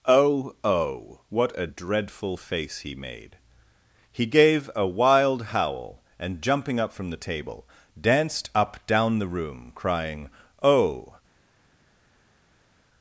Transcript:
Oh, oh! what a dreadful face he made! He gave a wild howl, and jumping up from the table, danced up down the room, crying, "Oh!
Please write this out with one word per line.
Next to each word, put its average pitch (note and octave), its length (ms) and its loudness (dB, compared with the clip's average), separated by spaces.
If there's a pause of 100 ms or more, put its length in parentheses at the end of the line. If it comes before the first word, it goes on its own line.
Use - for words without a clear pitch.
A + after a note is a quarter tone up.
Oh, C#3 580 4
oh! C#2 640 -2
what A#2+ 280 -2
a F2 100 -4
dreadful F#2+ 720 -6
face E2 440 -8
he C#2+ 140 -12
made! B1 440 -16 (720)
He A#2+ 140 -2
gave D3+ 500 4
a G#2 100 2
wild C3 600 2
howl, D2 560 -4 (160)
and F2 240 -6
jumping C3 380 0
up G#2+ 120 -2
from F#2 180 -8
the E2 60 -6
table, D2 500 -8 (340)
danced C3+ 540 0
up G#2+ 320 2
down A2 320 2
the G2+ 100 0
room, C#2+ 460 -6
crying, D#2+ 560 -4 (320)
"Oh! A2 560 2 (1800)